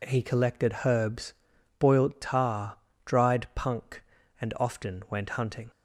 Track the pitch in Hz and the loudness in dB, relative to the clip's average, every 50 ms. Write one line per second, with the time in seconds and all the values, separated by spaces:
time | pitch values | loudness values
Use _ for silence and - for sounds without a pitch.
0 | 127 127 131 127 117 - 127 123 123 123 - - - 117 - - - 135 123 113 | -4 0 -2 -2 0 0 0 2 2 0 0 0 -2 -2 -2 0 0 2 2 2
1 | 110 107 113 - - - - _ _ _ _ _ _ _ _ _ - 139 139 135 | 2 -2 -4 -8 -12 -14 -16 _ _ _ _ _ _ _ _ _ 4 6 6 6
2 | 131 - - - - - - 131 131 120 107 104 104 104 - _ _ _ _ _ | 4 2 0 -6 -8 -2 0 0 0 0 -2 -4 -6 -8 -12 _ _ _ _ _
3 | _ - 131 123 123 123 123 123 117 - _ - - 135 120 110 - _ - - | _ 2 4 4 6 6 4 2 -2 -4 _ -4 -2 -2 -4 -4 -8 _ -20 -20
4 | _ _ _ _ _ _ _ _ 123 110 107 - 127 120 - - - 123 92 92 | _ _ _ _ _ _ _ _ -6 -6 -2 -2 -2 -2 -2 -6 -8 -8 -8 -8
5 | 101 - 107 104 101 - - - 120 110 - - 113 - _ _ | -8 -6 -6 -6 -4 -4 -4 -4 -4 -4 -6 -10 -14 -16 _ _